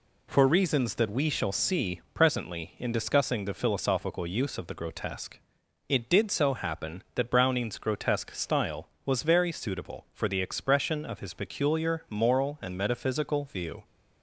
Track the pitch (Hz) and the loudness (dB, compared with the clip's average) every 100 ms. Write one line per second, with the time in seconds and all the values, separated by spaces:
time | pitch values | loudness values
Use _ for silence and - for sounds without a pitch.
0 | _ _ - - 135 175 185 147 120 - | _ _ 2 6 6 6 4 2 0 0
1 | 107 110 156 - 104 - - 180 98 87 | 0 2 0 0 -2 -2 0 0 0 -4
2 | _ - 160 113 90 85 80 - 120 113 | _ 2 2 2 -6 -8 -8 -6 -4 -2
3 | - 143 - 113 98 95 120 101 - 95 | 2 2 2 -2 -2 -2 0 0 0 0
4 | 95 - 87 98 139 - 87 87 82 - | -2 -4 -4 -2 -2 -6 -8 -6 -6 -6
5 | 85 82 - - _ _ _ _ _ 135 | -8 -8 -12 -16 _ _ _ _ _ -2
6 | 113 180 214 - 143 131 87 78 80 85 | 4 2 4 0 0 0 -4 -4 -6 -8
7 | - - 117 123 131 127 117 - 113 107 | -6 -4 2 4 4 2 -4 -4 -2 0
8 | - 104 - - - 147 95 76 - _ | 0 0 -2 -10 -2 0 0 -4 -10 _
9 | - 131 151 170 175 - - 87 - - | -2 0 4 2 2 -4 -4 -4 -6 -12
10 | _ - 107 95 92 - - 139 - 151 | _ -4 -2 0 -2 -4 2 2 2 -4
11 | 151 104 92 - 123 - 143 160 160 165 | -4 -8 -8 -8 -8 -2 0 0 -2 -4
12 | - 104 117 131 139 147 92 92 107 120 | -6 0 4 4 0 -4 -6 -2 -2 0
13 | 131 131 143 147 139 95 85 71 - _ | -2 -2 -2 -2 -2 -6 -6 -8 -16 _
14 | _ _ | _ _